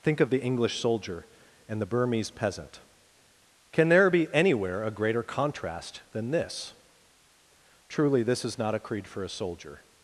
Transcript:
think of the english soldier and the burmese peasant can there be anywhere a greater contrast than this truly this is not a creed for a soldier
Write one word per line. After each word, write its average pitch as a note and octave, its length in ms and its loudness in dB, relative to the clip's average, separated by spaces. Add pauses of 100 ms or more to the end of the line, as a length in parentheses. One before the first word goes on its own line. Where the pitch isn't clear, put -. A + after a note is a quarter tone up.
think D#3 180 0
of C3+ 100 6
the C3 120 2
english B2 380 0
soldier G#2 480 -2 (400)
and G#2+ 140 -6
the G#2+ 40 0
burmese A#2 460 0
peasant - 500 -6 (880)
can D#3+ 180 4
there F#3 200 8
be E3+ 260 2
anywhere G#2+ 500 2
a A2 80 -2
greater A2 300 0
contrast - 800 -4 (100)
than A2+ 200 -6
this - 420 -4 (1120)
truly C#3 360 2
this B2 220 0
is A2 120 -6
not G#2+ 160 -2
a G#2+ 60 -2
creed G2+ 280 -8
for G2+ 160 -8
a F2 60 -8
soldier E2+ 540 -10 (200)